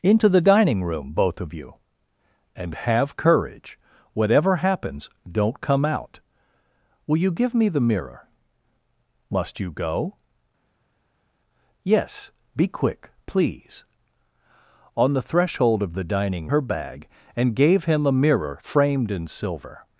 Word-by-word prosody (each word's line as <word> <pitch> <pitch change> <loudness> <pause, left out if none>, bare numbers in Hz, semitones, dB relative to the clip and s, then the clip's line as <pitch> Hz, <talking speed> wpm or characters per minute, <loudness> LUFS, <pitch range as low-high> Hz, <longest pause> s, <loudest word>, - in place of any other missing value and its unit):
"Into 215 +3 +6
the 185 -2 +5
dining 195 - +5
room, 75 -5 -5
both 90 +2 0
of 85 -3 -8
you, 75 -6 -12 0.8
and 90 -3 -8
have 120 - 0
courage! 165 +1 +1 0.4
Whatever 145 - +3
happens, 170 - -3 0.2
don't 105 +5 -1
come 140 -1 +1
out. 155 - -4 0.8
Will 155 - +1
you 185 +2 +1
give 245 +8 -1
me 225 -2 +3
the 155 -9 0
mirror?" 100 - -2 1.0
"Must - - -4
you 90 -4 -6
go?" - - -4 1.7
"Yes. - - 0 0.2
Be - - +2
quick, - - -4 0.2
please." - - -3 1.1
On 135 - +3
the 135 -2 0
threshold 125 - +1
of 95 -5 -3
the 95 0 -5
dining 95 -3 -3
her 145 +3 +2
bag, 135 - -7 0.3
and 120 -2 +1
gave 165 +5 +4
him 155 -3 +2
a 140 - +4
mirror 130 - +1
framed 140 -5 +1
in 85 -5 -5
silver. - - -8
130 Hz, 130 wpm, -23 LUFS, -, 1.7 s, Into